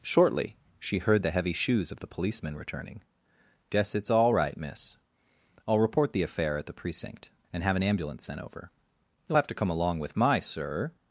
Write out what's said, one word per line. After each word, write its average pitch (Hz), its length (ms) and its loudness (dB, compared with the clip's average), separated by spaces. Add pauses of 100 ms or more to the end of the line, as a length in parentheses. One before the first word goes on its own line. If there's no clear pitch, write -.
Shortly - 560 2 (220)
she - 180 -4
heard 107 240 4
the 85 100 2
heavy 87 220 0
shoes 110 380 0
of - 80 -10
the - 80 -10
policeman 85 480 -4
returning. - 480 -10 (680)
"Guess 101 240 2
it's 104 160 -2
all 117 240 6
right, 78 240 2
miss. - 400 -10 (720)
I'll 107 120 4
report 113 340 2
the 95 80 2
affair 76 360 0
at 73 100 -6
the 78 60 -12
precinct - 560 -8 (220)
and 85 120 -4
have 95 120 2
an 92 80 2
ambulance 85 420 -2
sent - 140 -8
over. - 320 -14 (560)
You'll 151 100 2
have 147 120 4
to - 80 -8
come 95 160 0
along 85 280 2
with 76 160 -6
my, 120 240 4
sir." 80 540 -4 (180)